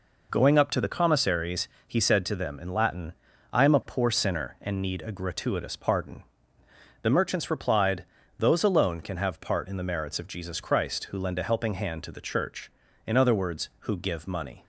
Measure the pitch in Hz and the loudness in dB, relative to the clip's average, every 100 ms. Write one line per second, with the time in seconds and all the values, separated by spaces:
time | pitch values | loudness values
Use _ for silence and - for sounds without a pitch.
0 | _ _ _ 113 135 151 143 131 113 - | _ _ _ 4 6 6 4 2 -2 2
1 | 170 151 - 87 85 90 - _ _ 117 | 2 4 2 0 0 -4 -6 _ _ -2
2 | - 104 92 95 80 71 87 95 113 90 | 2 2 2 -4 -4 -6 -4 0 0 -2
3 | 82 - _ _ _ 117 143 147 - - | -10 -12 _ _ _ 4 6 4 2 0
4 | 120 - 101 85 64 - - 98 95 92 | 0 2 0 0 -4 -8 -4 -2 -2 -4
5 | 104 95 92 - 127 92 67 - - 95 | -6 -4 -4 -2 -2 -2 -4 -4 0 0
6 | 82 62 - _ _ _ _ - - _ | -2 -14 -18 _ _ _ _ -20 -20 _
7 | 113 147 185 180 - 156 - 110 98 92 | 2 2 2 -2 -4 -4 2 4 4 0
8 | - _ _ - 117 170 208 175 98 85 | -6 _ _ 0 2 4 4 4 2 0
9 | - 90 98 87 - 92 73 95 90 85 | -6 -2 -2 -4 -2 -2 0 -4 -2 -2
10 | 76 - 87 87 85 82 - 131 76 - | -4 -8 -8 -10 -8 -8 0 0 0 -6
11 | - 98 92 90 95 113 110 90 95 82 | -6 -4 -2 -2 -2 -2 0 -2 -4 -6
12 | 82 76 - 113 76 - - _ _ _ | -10 -12 -4 -4 -4 -10 -18 _ _ _
13 | - 117 123 107 90 80 - _ - 95 | -2 2 4 2 0 -4 -10 _ -6 -4
14 | 90 82 95 90 71 58 | -2 -4 -4 -6 -6 -12